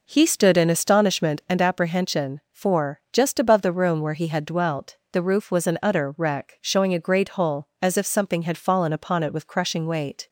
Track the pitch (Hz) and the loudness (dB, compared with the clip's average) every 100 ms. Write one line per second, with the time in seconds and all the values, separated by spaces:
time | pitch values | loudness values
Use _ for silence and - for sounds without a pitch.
0 | _ 285 320 - 196 175 165 165 - 208 | _ 2 2 4 4 6 2 0 4 4
1 | 208 - 160 147 - 180 180 - 170 180 | 4 0 -2 -2 -4 0 0 0 -2 -2
2 | 180 165 135 143 _ _ 202 175 143 147 | -2 -4 -4 -8 _ _ 0 0 -2 -6
3 | _ - 269 - 233 220 190 175 180 160 | _ 0 2 0 4 4 4 0 0 0
4 | 151 151 165 156 151 170 175 143 - - | -2 -4 -4 -4 -4 -4 -2 -4 -10 -20
5 | _ 185 175 196 - 180 175 170 180 185 | _ -4 0 -2 0 -2 0 0 0 0
6 | 143 151 160 139 - _ - 196 190 175 | -2 -2 -4 -4 -8 _ -2 0 2 -2
7 | 175 185 196 - 170 143 - _ 185 190 | 0 0 0 -2 -2 -2 -8 _ -2 0
8 | 190 - 202 170 170 160 - 185 165 156 | -2 -2 -2 -4 -4 -4 0 0 0 -2
9 | - 175 151 156 - 196 175 170 160 165 | -2 -2 -2 -6 -6 -4 -4 -4 -4 -4
10 | 143 - - | -6 -10 -18